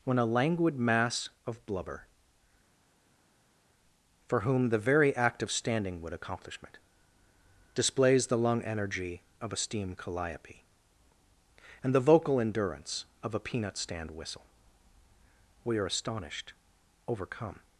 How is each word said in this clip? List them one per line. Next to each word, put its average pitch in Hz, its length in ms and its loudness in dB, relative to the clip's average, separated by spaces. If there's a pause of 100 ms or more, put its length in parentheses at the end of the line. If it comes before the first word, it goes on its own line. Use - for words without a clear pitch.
When 127 140 2
a 120 80 4
languid 147 540 2
mass 117 500 2 (160)
of 117 220 -8
blubber, 87 400 -8 (2250)
for 120 120 2
whom 127 300 2
the 110 80 2
very 139 360 4
act 120 280 0
of 104 80 -4
standing 98 500 -2
would 82 140 -8
accomplishment, - 640 -12 (960)
displays 131 520 4
the 123 100 0
lung 117 260 2
energy 95 600 -6 (180)
of 104 120 -8
a 95 40 -6
steam 95 400 -6
calliope 87 680 -8 (1200)
and 131 100 0
the 135 80 6
vocal 147 380 6
endurance 101 680 -4 (180)
of 110 100 -6
a 104 40 -2
peanut 104 380 -4
stand 82 340 -8
whistle 78 340 -14 (1160)
we 117 140 0
are 101 80 2
astonished, 92 720 -6 (520)
overcome. 113 540 -8 (180)